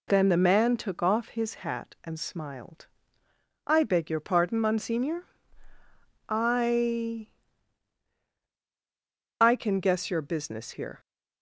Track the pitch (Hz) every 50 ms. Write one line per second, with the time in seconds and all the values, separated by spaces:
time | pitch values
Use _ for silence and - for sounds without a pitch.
0 | _ - 196 196 190 196 180 175 180 175 190 214 226 240 247 226 - 208 175 -
1 | 180 180 208 233 226 - - 226 226 214 - - - 165 127 123 - _ - _
2 | - 165 160 160 - - - 165 156 143 139 131 101 - - _ - _ _ _
3 | _ _ _ _ _ _ _ _ _ _ _ _ _ - 311 320 311 208 190 170
4 | 156 - 160 156 151 - 190 175 170 175 226 226 220 220 226 220 - - 226 233
5 | 254 294 330 349 359 _ _ _ _ _ - - - - - - - - - -
6 | _ _ _ _ _ - 214 220 226 233 240 247 240 240 240 240 240 240 233 233
7 | 233 226 226 226 214 _ _ _ _ _ _ _ _ _ _ _ _ _ _ _
8 | _ _ _ _ _ _ _ _ _ _ _ _ _ _ _ _ _ _ _ _
9 | _ _ _ _ _ _ _ _ 226 233 247 - - 220 196 196 175 190 180 180
10 | - - 185 165 147 143 170 156 - - 113 110 117 - - - 123 113 - -
11 | _ _ _ _ _ _ _ _